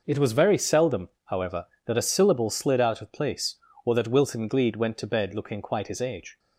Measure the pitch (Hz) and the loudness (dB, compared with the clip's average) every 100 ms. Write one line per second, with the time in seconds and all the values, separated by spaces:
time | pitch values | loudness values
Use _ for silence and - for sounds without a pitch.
0 | - 139 139 113 190 196 - 156 165 110 | -2 0 2 4 4 4 2 4 4 0
1 | 90 _ _ 95 90 90 - _ - 117 | -6 _ _ -4 -4 -6 -10 _ -4 -2
2 | - - 196 135 110 - 147 127 120 110 | 0 2 4 4 0 -2 0 2 2 -2
3 | 110 - 143 92 - - _ - - 117 | -12 -6 -6 -4 -8 -10 _ -6 0 0
4 | 110 131 139 120 110 135 120 104 113 110 | 4 2 2 -2 -2 2 2 0 -4 -4
5 | 110 117 98 104 - 104 - 113 98 98 | -4 -2 -2 -6 -8 -10 -6 -6 -6 -6
6 | 127 113 - - _ | -6 -8 -14 -20 _